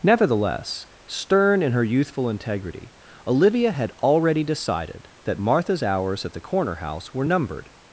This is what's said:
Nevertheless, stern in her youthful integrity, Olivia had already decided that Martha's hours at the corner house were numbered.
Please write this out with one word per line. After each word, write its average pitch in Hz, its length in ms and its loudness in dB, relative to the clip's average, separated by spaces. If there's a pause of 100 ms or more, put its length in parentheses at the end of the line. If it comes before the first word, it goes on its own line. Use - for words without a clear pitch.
Nevertheless, 123 840 0 (180)
stern 196 560 2
in 135 120 0
her 120 100 2
youthful 123 460 0
integrity, 101 680 -6 (320)
Olivia 208 440 4
had 135 220 -2 (100)
already 156 420 2
decided 104 680 -6 (140)
that 107 140 -2
Martha's 151 440 0
hours 95 420 -2
at 90 80 -8
the 92 80 -12
corner 131 360 -4
house 80 360 -10
were 131 120 -4
numbered. 139 480 -2 (220)